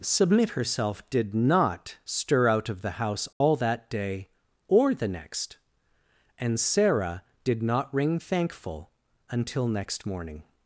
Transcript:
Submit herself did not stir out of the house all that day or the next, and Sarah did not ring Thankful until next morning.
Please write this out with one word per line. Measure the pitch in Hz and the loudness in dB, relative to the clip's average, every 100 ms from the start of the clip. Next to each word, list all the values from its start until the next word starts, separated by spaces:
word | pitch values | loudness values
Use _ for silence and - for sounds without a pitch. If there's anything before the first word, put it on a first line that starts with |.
Submit | - - 185 214 220 | -2 2 4 4 2
herself | - 117 - 107 101 _ | -2 -2 -2 -2 -4 _
did | 127 107 | 0 0
not | 110 123 180 127 85 - - - | 2 4 4 2 -2 -12 -18 -10
stir | - - 135 120 | -8 0 4 4
out | 110 110 | 2 -2
of | 92 | -6
the | 104 | -6
house | - 110 101 - | -4 -4 -4 -8
all | _ 147 143 | _ 2 2
that | 120 120 _ | 0 -2 _
day | 107 98 95 98 _ _ _ - | -6 -4 -6 -10 _ _ _ 4
or | 196 277 | 4 4
the | 254 110 | 0 -4
next, | 87 76 - - - _ _ _ _ _ _ _ _ | -4 -10 -10 -12 -14 _ _ _ _ _ _ _ _
and | 120 113 | -2 -2
Sarah | - 202 208 127 90 87 _ _ | 0 2 4 2 0 -6 _ _
did | - 113 | -2 0
not | 113 123 - | 0 -2 -2
ring | 139 147 | -2 0
Thankful | 170 - 180 170 - 92 78 80 _ _ _ _ | -2 -2 -2 -2 -6 -10 -10 -14 _ _ _ _
until | 120 120 135 120 | -4 -2 -2 -2
next | 104 95 - | -2 -4 -8
morning. | 107 92 82 76 - _ | -6 -6 -8 -12 -18 _